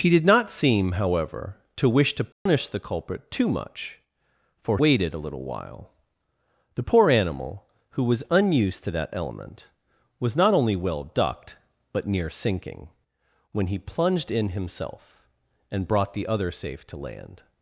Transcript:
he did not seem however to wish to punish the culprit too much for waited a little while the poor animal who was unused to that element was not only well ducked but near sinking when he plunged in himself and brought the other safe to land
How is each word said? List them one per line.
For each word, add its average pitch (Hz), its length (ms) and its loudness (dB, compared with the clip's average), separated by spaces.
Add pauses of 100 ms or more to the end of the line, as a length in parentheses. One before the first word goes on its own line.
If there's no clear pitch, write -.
he 175 80 4
did 170 160 4
not 220 240 4
seem 101 440 2
however 90 640 -2 (180)
to - 120 2
wish 135 280 2
to - 80 -4
punish - 460 -2
the 101 100 -6
culprit - 500 -8
too 240 180 -2
much - 520 -6 (600)
for 107 220 0
waited 101 320 4
a 76 100 -8
little 69 200 -8
while 52 480 -12 (840)
the - 160 -6
poor 214 220 8
animal 82 560 0 (220)
who - 120 -4
was 120 300 2
unused 165 520 2
to 92 80 -4
that 80 200 -4
element 64 580 -8 (500)
was 120 160 -2
not 196 200 4
only 113 200 2
well 85 280 -4
ducked - 540 -4 (340)
but 101 160 -4
near 92 200 0
sinking 85 600 -6 (640)
when 98 160 -2
he 95 100 -4
plunged 170 540 -2
in 107 180 0
himself - 760 -10 (420)
and 98 160 -2
brought 101 280 0
the 101 120 -4
other 95 240 -2
safe 69 380 -10
to 76 100 -14
land 52 460 -14 (180)